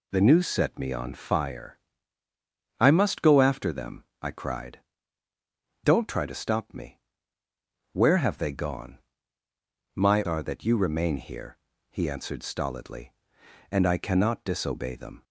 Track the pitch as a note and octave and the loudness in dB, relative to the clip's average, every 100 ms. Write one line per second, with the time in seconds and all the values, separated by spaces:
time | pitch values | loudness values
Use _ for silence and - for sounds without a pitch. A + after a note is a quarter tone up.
0 | _ F#2+ G#2 E3+ F3 - D2 - C2+ B1 | _ 2 6 6 4 -2 -2 -2 -6 -4
1 | B1 - - F2 C#2+ B1 A1 _ _ _ | -6 -10 -2 -2 -2 -8 -14 _ _ _
2 | _ _ _ _ _ _ _ _ B2+ E3 | _ _ _ _ _ _ _ _ 4 6
3 | G3+ - D#3 D3 C3+ C3 F2 C2 A#1 G1+ | 2 2 6 6 4 2 -4 -4 -8 -12
4 | _ _ D2 - C#2+ A#1+ A#1+ - _ _ | _ _ -10 -8 -6 -6 -8 -18 _ _
5 | _ _ _ _ _ _ _ _ - F#3+ | _ _ _ _ _ _ _ _ 4 4
6 | A3 - C#2+ B1 - A2 - - A#1 _ | 2 -4 -4 -6 -4 -4 -4 -14 -14 _
7 | _ _ _ _ _ _ _ _ _ - | _ _ _ _ _ _ _ _ _ 2
8 | B2 F3+ B2+ - D#2 C#2 D2+ B1 A#1+ B1+ | 4 4 0 0 -4 -2 -6 -6 -12 -18
9 | _ _ _ _ _ _ _ _ _ - | _ _ _ _ _ _ _ _ _ 0
10 | G2 G#2 F2 D#2+ C#2 C#2+ A2 A#2 F2 D#2 | 2 4 2 -2 -4 -4 0 0 0 0
11 | E2+ C#2 - A#1+ A1+ _ _ _ _ - | 0 -2 -6 -12 -12 _ _ _ _ -4
12 | D#2+ C#2 - C2+ - - C#2 B1+ - A#1 | -4 -4 -8 -10 -8 -6 -6 -6 -12 -14
13 | A#1+ _ _ _ - - _ G2 F#2 F2+ | -14 _ _ _ -20 -20 _ 0 2 0
14 | - F#2 G#2+ A2+ - E2+ C#2+ A1+ B1+ A#1+ | 0 2 2 -2 -6 -4 -4 -6 -8 -8
15 | A#1 A1+ _ | -12 -16 _